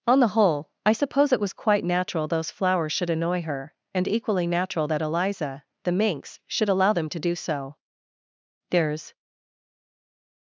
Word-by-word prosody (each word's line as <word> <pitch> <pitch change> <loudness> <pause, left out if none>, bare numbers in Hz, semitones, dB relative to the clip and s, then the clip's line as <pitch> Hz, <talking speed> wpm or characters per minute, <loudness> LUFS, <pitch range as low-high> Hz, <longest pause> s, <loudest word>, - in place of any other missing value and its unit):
On 250 +3 +7
the 245 -4 +6
whole, 185 -9 +2
I 215 - +7
suppose 285 +3 +2
it 255 -5 +3
was 200 - -1
quite 210 -2 +1
natural 175 -2 0
those 160 0 -2
flowers 185 -5 0
should 175 -1 -1
annoy 170 +2 0
her, 145 -2 -6 0.2
and 185 0 0
equally 210 -5 0
natural 175 -3 0
that 155 -1 0
Eliza, 155 -4 -2 0.2
the 175 - +1
minx, 190 -6 -1
should 215 -2 0
allow 190 +2 +4
them 160 -3 -2
to 170 - -5
do 175 +2 0
so! 145 -5 -5 0.9
There's 155 -3 0
175 Hz, 160 wpm, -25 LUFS, 155-200 Hz, 0.9 s, On